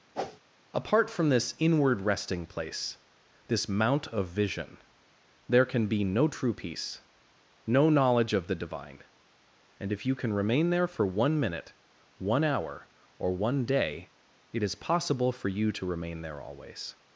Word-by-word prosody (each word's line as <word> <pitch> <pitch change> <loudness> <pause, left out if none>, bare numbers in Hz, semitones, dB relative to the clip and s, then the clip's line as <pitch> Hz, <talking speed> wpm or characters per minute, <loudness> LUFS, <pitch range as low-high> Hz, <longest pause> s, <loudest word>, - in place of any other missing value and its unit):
Apart 220 +1 +3
from 170 -9 +1
this 120 -1 +2
inward 145 -9 +4
resting 95 -4 -1
place, - - -6 0.5
this - - +1
Mount 110 +9 +2
of 100 -5 -2
Vision, 100 +1 -3 0.7
there 125 +1 +7
can 125 -4 0
be 105 -1 0
no 110 +11 +3
true 130 -5 -1
peace, 85 -6 -7 0.6
no 135 +7 +5
knowledge 125 -7 +4
of 95 -4 +1
the 95 - -1
Divine, 80 -3 -10 0.8
and 100 +1 -3
if 105 +3 -6
you 130 - +2
can 125 -4 -3
remain 115 +12 +2
there 175 0 +2
for 110 - 0
one 115 +12 +2
minute, 95 - -3 0.4
one 110 +10 +1
hour, 150 -3 -2 0.3
or 90 - -1
one 115 +8 0
day, 135 +3 -1 0.4
it 115 - -3
is 105 -1 0
possible 145 -1 +1
for 125 -5 -6
you 105 +3 0
to 100 -2 -6
remain 85 -2 -5
there 80 -3 -9
always. 70 +1 -11
110 Hz, 155 wpm, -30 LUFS, 95-135 Hz, 0.8 s, there